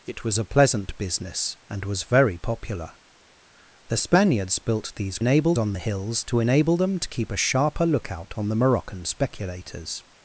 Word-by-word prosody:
It - - -10
was 115 -1 +1
a 115 - -2
pleasant 120 -4 +3
business, 95 -5 -3
and 100 -1 -7
was 100 -2 -2
very 120 -8 +4
popular. 100 -4 -7 1.0
The - - -1
Spaniards 155 - +4
built 110 -2 -3
these 95 -1 -5
enable 150 +9 +3
on 105 -3 0
the 95 - -5
hills 110 +3 -3
to 120 -2 0
enable 150 +8 +4
them 185 0 +1
to - - -3
keep 115 -2 -5
a 100 - -5
sharper 150 +9 +2
lookout 100 - -3
on 105 -1 -3
the 110 - -1
Moroccan 115 -7 +1
speculators. 90 - -5
110 Hz, 170 wpm, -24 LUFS, 100-135 Hz, 1.0 s, very